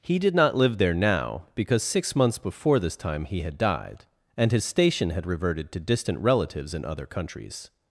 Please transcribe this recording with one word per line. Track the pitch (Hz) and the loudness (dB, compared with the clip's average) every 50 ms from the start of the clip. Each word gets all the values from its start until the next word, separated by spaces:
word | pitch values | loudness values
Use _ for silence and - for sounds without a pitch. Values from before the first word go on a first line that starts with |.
| _ | _
He | - 175 | 0 -2
did | 185 185 196 175 | 2 2 2 4
not | 175 156 143 - | 6 4 4 6
live | 127 131 127 113 98 | 4 4 4 4 4
there | 98 90 85 | 2 4 4
now, | 85 98 107 98 80 62 57 55 73 - _ _ | 4 4 4 2 2 0 -4 -8 -10 -12 _ _
because | - 104 - 123 110 - | -6 0 0 0 0 0
six | - - 196 - - - | 0 -2 -2 -2 0 2
months | 143 127 120 110 - | 2 2 2 2 -2
before | - 98 - - - 156 143 123 | -8 -8 -8 -2 2 4 4 4
this | 87 80 - | 2 0 -4
time | - - 80 76 76 78 | -4 -6 -4 -4 -4 -4
he | - 101 87 | -4 -4 -6
had | 78 80 71 - | -4 -6 -4 -2
died, | 113 104 85 60 50 50 50 - - _ _ _ _ _ _ | 0 0 0 -2 -6 -12 -16 -18 -20 _ _ _ _ _ _
and | - 117 113 | 0 0 2
his | 123 110 - | 2 0 0
station | - - - 175 175 - - 101 85 | 0 2 2 2 2 2 0 -2 -2
had | 78 87 80 | -2 -4 -2
reverted | 90 90 80 90 90 82 78 76 - | -4 -4 0 0 -2 -2 -2 -6 -8
to | - 92 | -8 -8
distant | 80 - 117 117 - - 87 | -2 -2 -2 0 0 -4 -4
relatives | 64 92 117 131 117 78 - - 73 69 - 82 | 0 0 2 2 2 0 -2 -4 -8 -8 -6 -8
in | 80 - | -8 -6
other | - 78 71 67 | -6 -8 -8 -10
countries. | - - - 82 - - - 53 50 - - - - _ _ _ _ | -8 -8 -8 -8 -8 -10 -14 -14 -14 -14 -16 -18 -20 _ _ _ _